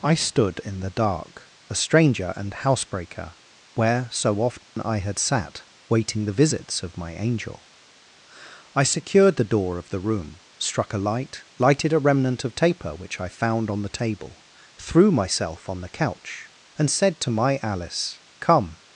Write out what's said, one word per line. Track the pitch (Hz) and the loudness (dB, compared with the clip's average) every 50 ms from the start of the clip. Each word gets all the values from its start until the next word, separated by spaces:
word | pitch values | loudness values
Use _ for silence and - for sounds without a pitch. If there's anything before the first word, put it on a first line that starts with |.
| - | 4
I | 143 165 | 2 2
stood | 156 - - - 139 113 95 87 - - | 2 2 0 2 2 2 2 0 -4 -8
in | 107 98 92 | -8 -8 -6
the | 92 95 | -6 -6
dark, | - - 113 104 92 78 - - - - - - - _ - - | -2 0 0 0 0 -2 -6 -12 -18 -20 -20 -20 -20 _ -14 -8
a | 110 | -6
stranger | - - - - 160 165 147 113 - 92 87 92 | -6 0 4 6 6 6 6 4 2 -2 -6 -6
and | - 101 101 - | -6 -8 -8 -8
housebreaker, | - - 135 135 - - - - 95 85 - - - 85 82 - - _ - - _ _ _ _ | -2 0 0 2 2 0 -6 -6 -8 -8 -8 -12 -12 -12 -12 -14 -20 _ -20 -20 _ _ _ _
where | - 113 113 117 123 127 113 | 0 2 2 2 0 -2 -4
so | - - - 120 104 101 | -6 -2 0 0 2 2
often | 113 123 - - _ _ _ 110 | 0 -2 -2 -6 _ _ _ -6
I | - 113 113 | -4 -2 -2
had | 104 87 104 98 - | -2 -2 -4 -4 -2
sat | - - 139 120 85 71 - - - _ _ _ _ _ | -2 0 0 -2 -2 -4 -12 -18 -20 _ _ _ _ _
waiting | 120 113 110 - - 110 107 | 0 0 2 0 -4 -4 -4
the | 104 98 | -2 2
visits | 107 151 156 131 - - - - - | 2 2 2 2 -4 -6 -8 -8 -8
of | - 90 - | -8 -8 -10
my | 87 85 85 82 | -10 -10 -10 -8
angel. | 85 101 117 120 107 - - - - - - - - - - - - _ - - - - - - - - - - - - - _ | -4 -2 -2 -2 -2 -6 -10 -14 -16 -20 -20 -20 -20 -20 -20 -20 -20 _ -20 -20 -20 -20 -20 -20 -20 -20 -20 -20 -20 -20 -4 _
I | 139 | 0
secured | 139 - - 165 - - - 196 196 196 165 | 0 2 0 -4 -6 2 4 6 6 6 6
the | - 117 95 | 2 0 2
door | 117 107 95 90 87 | 2 0 2 0 -4
of | 87 85 - | -6 -6 -6
the | - 95 | -6 -4
room, | 92 107 110 101 80 78 85 - - _ - | -2 -2 -2 -2 -4 -8 -14 -18 -20 _ -10
struck | - - - - - 107 - | -6 -6 -4 -2 -2 -2 -2
a | - | -4
light, | 101 98 104 107 123 135 - - - - - _ - | -4 -2 -2 -2 -4 -6 -8 -14 -20 -20 -20 _ 2
lighted | 123 131 147 - - 156 160 | 4 4 4 4 2 0 0
a | 156 | 2
remnant | 135 143 139 139 131 127 127 - - | 2 2 2 4 2 0 -2 -2 -6
of | 120 - | -8 -2
taper | - 165 175 175 - - 82 76 | 0 0 0 0 -2 -8 -10 -10
which | 85 92 - - - | -10 -10 -12 -8 -8
I | 92 | -8
found | 90 - - 117 113 113 113 113 107 | -8 -4 -2 0 0 0 0 0 -2
on | 101 104 101 | -4 -4 -4
the | 98 - | -6 -6
table, | - 123 113 107 - - - - - - - _ - - - _ | -4 -4 -4 -4 -6 -10 -16 -16 -20 -20 -20 _ -20 -20 -20 _
threw | - - - - 165 196 214 | -16 -12 2 6 6 6 6
myself | 175 117 95 92 - - 104 82 82 - - - | 6 2 2 0 -2 -4 -4 -4 -6 -10 -10 -10
on | 95 90 | -8 -8
the | 90 87 | -8 -12
couch, | - - 160 123 80 - - - - - - - _ _ _ _ _ - | -4 -4 -2 -2 -2 -6 -14 -16 -16 -16 -16 -20 _ _ _ _ _ 0
and | 151 143 | 0 0
said | - - 196 196 160 _ | 2 2 2 2 2 _
to | - 131 117 | -2 -2 0
my | 107 117 135 139 135 | 2 2 2 0 0
Alice | - 110 101 90 87 80 - - - - - - _ _ _ _ | -2 -2 -2 -4 -4 -6 -8 -8 -8 -8 -10 -14 _ _ _ _
"Come." | - - 170 147 104 82 82 - - _ - | 4 4 4 4 4 0 -8 -16 -20 _ -20